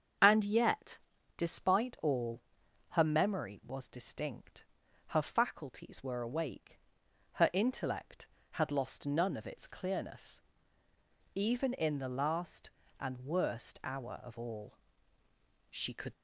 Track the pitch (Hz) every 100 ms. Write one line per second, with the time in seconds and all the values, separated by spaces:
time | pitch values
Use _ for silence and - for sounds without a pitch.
0 | _ _ 202 214 202 214 233 - - -
1 | _ _ _ - 170 - - 190 247 -
2 | 156 131 117 117 _ _ _ _ _ -
3 | 156 151 202 196 104 104 127 135 - 127
4 | - - 147 110 - - - _ _ _
5 | - 160 - - 240 - 135 - - -
6 | 131 123 120 147 151 - - - _ _
7 | _ _ _ - 175 185 240 - 143 107
8 | - - - _ _ - 156 143 131 -
9 | 143 147 185 127 107 - - - 185 185
10 | 95 - - - _ _ _ _ _ _
11 | _ _ _ - 214 240 262 233 160 147
12 | 131 127 147 165 180 - - _ - -
13 | 135 123 127 175 143 117 - - - 135
14 | 113 98 113 117 120 110 104 _ _ _
15 | _ _ _ _ _ _ _ - - 120
16 | 117 -